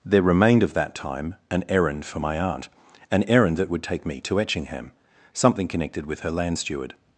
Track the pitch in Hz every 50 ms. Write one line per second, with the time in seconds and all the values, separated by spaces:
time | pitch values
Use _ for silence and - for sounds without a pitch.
0 | _ 98 104 98 90 92 87 90 104 113 120 117 104 82 - 87 73 - - -
1 | - 78 67 67 76 82 98 _ _ _ 90 92 90 - 95 95 87 73 73 76
2 | 73 - - 85 76 78 78 78 90 92 76 65 65 - _ _ _ _ - _
3 | - _ - - - - 117 127 110 85 82 82 95 85 87 80 - - 90 80
4 | - 82 71 67 - - 92 98 107 - - 87 73 - - 64 60 64 _ _
5 | _ _ _ _ _ _ _ - - 123 - 101 95 85 - 87 78 71 - -
6 | 76 73 78 - - 85 80 87 87 87 85 - - - 78 69 65 64 - _
7 | _ _ _